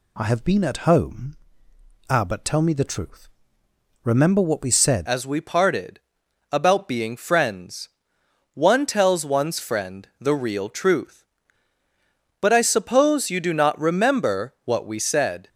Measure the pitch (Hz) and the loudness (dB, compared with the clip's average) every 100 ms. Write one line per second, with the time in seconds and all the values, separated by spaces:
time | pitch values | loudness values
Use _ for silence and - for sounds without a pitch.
0 | _ - 107 120 180 202 165 - - 165 | _ -8 -2 0 2 0 0 -2 4 4
1 | 71 - 127 - - - - _ - _ | 2 -8 -12 -14 -20 -20 -20 _ -20 _
2 | - 131 92 104 - 156 165 139 135 - | -2 -2 -2 -6 -4 -2 -2 -2 -4 -6
3 | 87 - - _ _ _ _ _ _ _ | -10 -14 -20 _ _ _ _ _ _ _
4 | 120 117 160 196 170 151 131 - - 113 | 0 2 4 2 0 -2 -2 0 2 0
5 | 82 127 131 151 - 170 190 120 87 - | -2 -6 -4 -6 -2 0 2 0 -8 -20
6 | _ _ _ _ _ 143 175 196 196 120 | _ _ _ _ _ 0 2 2 0 -4
7 | 110 123 - 170 131 95 90 - - _ | -4 -8 0 2 2 -4 -14 -16 -18 _
8 | _ _ _ _ _ - 165 254 285 214 | _ _ _ _ _ 2 4 4 0 2
9 | 190 180 151 139 151 165 - 110 92 95 | 2 2 0 -2 -2 -6 -4 -4 -4 -12
10 | - _ 139 147 123 101 101 - 190 160 | -20 _ -2 -2 -2 -4 -6 -2 0 0
11 | - _ _ _ _ _ _ _ _ _ | -2 _ _ _ _ _ _ _ _ _
12 | _ _ _ _ 202 233 233 226 - 254 | _ _ _ _ 2 4 4 -2 2 4
13 | 294 302 - 180 175 156 147 - 156 175 | 4 2 -2 -4 -2 2 0 2 -2 2
14 | 240 269 123 98 123 _ - 113 101 110 | 0 2 -2 -2 -6 _ -4 -4 -2 -6
15 | - 151 123 90 95 | -2 0 0 -4 -14